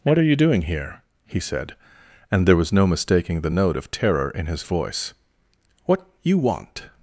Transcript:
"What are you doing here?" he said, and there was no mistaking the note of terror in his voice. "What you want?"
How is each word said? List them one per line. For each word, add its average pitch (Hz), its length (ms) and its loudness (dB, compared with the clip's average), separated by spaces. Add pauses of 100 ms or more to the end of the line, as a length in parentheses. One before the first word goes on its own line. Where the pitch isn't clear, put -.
"What 151 140 4
are 165 60 4
you 151 120 4
doing 143 280 4
here?" 76 400 -6 (240)
he - 120 -4
said, - 360 -8 (560)
and 92 160 2
there 92 100 8
was 85 160 0
no 98 140 4
mistaking 87 540 0
the 80 140 -4
note 87 220 0
of - 160 -10
terror 76 380 -2
in - 160 -8
his 78 180 -8
voice. - 500 -6 (720)
"What 185 200 0 (160)
you 190 140 2
want?" - 520 -4 (140)